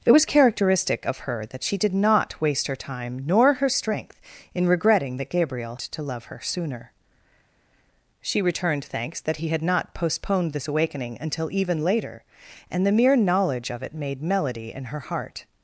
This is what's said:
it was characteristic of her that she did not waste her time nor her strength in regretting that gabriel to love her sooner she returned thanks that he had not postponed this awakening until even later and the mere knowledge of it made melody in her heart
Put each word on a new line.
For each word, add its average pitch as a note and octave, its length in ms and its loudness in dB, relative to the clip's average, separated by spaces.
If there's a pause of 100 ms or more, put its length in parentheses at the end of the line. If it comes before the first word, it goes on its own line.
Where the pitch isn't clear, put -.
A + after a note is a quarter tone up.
it A#3 80 6
was D4+ 140 8
characteristic F#3+ 800 2
of - 140 -2
her A2+ 280 -6
that - 160 -10
she - 140 -2
did F#3+ 160 0
not G3+ 460 2
waste D3+ 280 0
her C#3 80 -2
time B2 500 -8
nor A#3+ 300 6
her C#4 140 0
strength - 500 -4 (340)
in F3+ 140 2
regretting F3 500 2
that C3+ 120 -4
gabriel B2 480 -2
to - 240 -10
love C3+ 240 -6
her A#2+ 160 -12
sooner C3+ 500 -6 (1300)
she - 200 -2
returned E3+ 420 0
thanks B2 360 -6
that - 180 -2
he D#3 100 -4
had D#3+ 160 -2
not F3 280 0
postponed E3+ 600 -2
this C#3+ 160 -4
awakening D3 520 -2
until D#3 300 -4
even F3+ 320 0
later D#3 420 -2 (460)
and F#3 160 0
the G3+ 60 4
mere B3 240 6
knowledge F3+ 560 2
of A#2+ 100 -6
it C3 100 -8
made C#3 300 -4
melody C#3 500 -2
in C3+ 120 -8
her C3 160 -8
heart - 460 -8 (180)